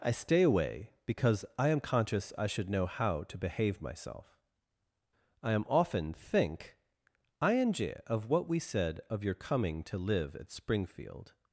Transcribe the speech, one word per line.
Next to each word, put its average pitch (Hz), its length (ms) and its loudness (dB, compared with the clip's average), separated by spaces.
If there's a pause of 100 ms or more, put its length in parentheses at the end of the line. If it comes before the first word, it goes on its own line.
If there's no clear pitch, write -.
I 123 80 2
stay 165 300 2
away 90 520 2 (120)
because 113 400 2 (140)
I 139 100 4
am 156 100 2
conscious 113 560 0
I 104 120 0
should 98 220 -4
know 98 180 2
how 90 360 -2
to - 140 -12
behave 95 440 0
myself. - 540 -10 (1080)
I 113 80 -2
am 107 180 2
often 98 440 2
think - 640 -2 (680)
ing 233 320 2 (320)
of 110 220 -2
what 165 180 2
we 165 140 0
said 82 400 -2 (100)
of 104 140 -4
your 95 100 2
coming 85 500 -2
to 101 140 -6
live 90 380 0
at - 140 -14
Springfield. - 840 -4 (200)